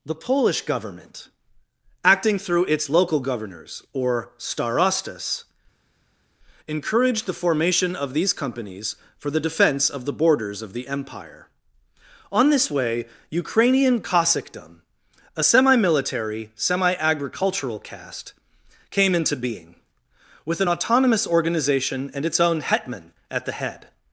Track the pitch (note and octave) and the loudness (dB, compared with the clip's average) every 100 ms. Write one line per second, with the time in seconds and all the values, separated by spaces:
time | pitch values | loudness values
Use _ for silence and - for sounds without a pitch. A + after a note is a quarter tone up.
0 | - D3+ - C#4 A#3 - - B2+ G#2 F2+ | -6 -8 0 2 2 2 -2 -4 -4 -12
1 | - - - _ _ - _ _ _ _ | -16 -20 -20 _ _ -20 _ _ _ _
2 | F#3 F#3+ A3 G3+ - F3 F3+ D3+ - D#3+ | 4 4 4 0 0 0 2 0 2 2
3 | F#3+ D3+ C3 A#2+ G#2+ E2+ D#2+ - _ C3+ | 4 0 0 -4 -6 -12 -16 -18 _ -4
4 | B2+ A#2+ - _ - - A#2+ B2 F#3 - | -2 -2 -4 _ -10 -4 0 2 2 0
5 | - F#2 - - - _ _ _ _ _ | -6 -10 -8 -8 -10 _ _ _ _ _
6 | _ _ _ _ - _ - D3+ - A3 | _ _ _ _ -20 _ -8 -6 0 2
7 | B3+ G#3+ - D#3+ F3 D#3 E3+ F3+ F3+ F3+ | 2 0 -4 -2 0 2 2 0 -2 -4
8 | C#3 C#3 F#3+ - C3+ A#2 G#2 F#2 G#2+ - | -4 -2 -2 -2 -6 -6 -10 -10 -10 -12
9 | _ _ D3 D3 D#3 - F#3+ C#3 - C#3 | _ _ -2 -2 -2 2 2 2 -2 -2
10 | B2 A#2 D#3+ C#3 G#2 G2+ G#2 A2 B2+ C#3+ | -6 2 2 2 0 -8 -8 -8 -6 -6
11 | C3+ G#2+ D#2+ D2+ - _ _ _ _ _ | -6 -12 -14 -18 -20 _ _ _ _ _
12 | - - - G3+ C#4+ C#4+ - C#3+ B2 A#2+ | -20 -20 -2 2 4 4 2 0 0 -2
13 | A#2 - _ D3 - A3 B3 C4 C4+ A#3+ | -4 -16 _ -6 0 2 4 4 4 2
14 | - F3+ E3 C#3+ - G2 E2 E2+ _ _ | 2 2 2 0 -4 -16 -18 -20 _ _
15 | _ _ _ - D3+ A#3+ C4 B3+ F#3+ D3+ | _ _ _ -2 4 4 6 4 4 2
16 | C3+ B2+ A2 A2 A2 - - F#3 F3+ F3+ | 0 -4 -4 -6 -8 -8 -2 0 0 2
17 | D#3 D#3 C#3 - F#3+ - C3 G#2+ - G2+ | 0 0 -4 -2 -2 0 -4 -6 -10 -16
18 | F2 - - _ _ _ - _ _ - | -14 -16 -16 _ _ _ -20 _ _ 0
19 | G3 F3 D3 C#3 B2 G2+ E2 E2+ _ _ | 2 2 0 -2 -4 -6 -12 -20 _ _
20 | _ _ _ - - E3+ F#3 E3+ - A#3+ | _ _ _ -14 -6 -2 0 0 2 4
21 | C4 A3 F3+ E3+ D#3+ E3+ C3+ C3+ - C3 | 4 2 2 2 2 0 2 0 0 -6
22 | C#3 C#3 D3+ - E3+ D#3+ - G#3 - G#2+ | -6 -4 -4 2 2 0 0 -2 -2 -12
23 | E2 _ _ B2+ - - C3 F#2 - _ | -14 _ _ -6 -6 -6 -8 -8 -20 _
24 | _ | _